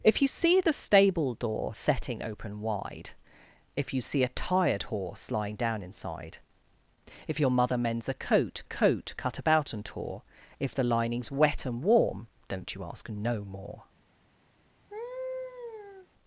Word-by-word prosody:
If 220 - +4
you 275 - +3
see 340 +6 +7
the 325 -3 +1
stable 190 - +4
door 110 -1 -5
setting - - +2
open 105 -1 -9
wide; 110 -2 -5 0.6
If 140 -1 -5
you 130 - -2
see 135 +2 +6
a 125 - +1
tired 185 +7 -1
horse 100 -7 0
lying 105 0 -4
down 115 -4 -3
inside; 90 +3 -2 0.9
If 155 -1 -4
your 135 -3 +2
mother 125 0 +1
mends 115 -1 -2
a - - -2
coat - - -1
coat - - -1
cut - - -3
about 155 -4 +2
and 105 -2 -9
tore; - - -9 0.4
If 135 -1 -4
the 130 - -1
lining's 120 0 -1
wet 145 0 +3
and 120 +1 -6
warm, 160 - +2 0.2
don't 95 -2 -7
you - - -11
ask - - -4
no 110 0 -5
more! 95 0 -13
120 Hz, 150 wpm, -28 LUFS, 110-150 Hz, 0.9 s, see